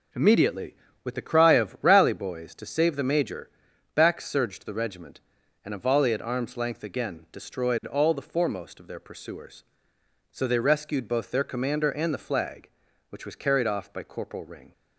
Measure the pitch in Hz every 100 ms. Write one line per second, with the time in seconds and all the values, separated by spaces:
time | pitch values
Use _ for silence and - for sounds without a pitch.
0 | _ 123 156 214 127 90 87 _ _ _
1 | 127 120 - 160 165 135 104 - 156 196
2 | 156 92 95 85 82 - 104 - 170 143
3 | 131 147 120 80 - _ _ _ _ -
4 | 165 165 - 143 117 - - 104 113 92
5 | 80 - _ _ _ _ 101 104 127 139
6 | 131 107 113 123 120 120 120 117 104 123
7 | 113 82 85 98 - - 123 120 - 139
8 | 160 143 - 165 170 98 87 - 87 87
9 | - 92 - 87 73 - _ _ _ _
10 | _ _ _ - 127 120 127 151 - 143
11 | 107 117 - 131 139 123 135 151 147 143
12 | 165 135 - 135 82 69 - _ _ _
13 | _ 101 104 - 143 139 110 101 - 95
14 | - - 104 98 80 80 65 _ _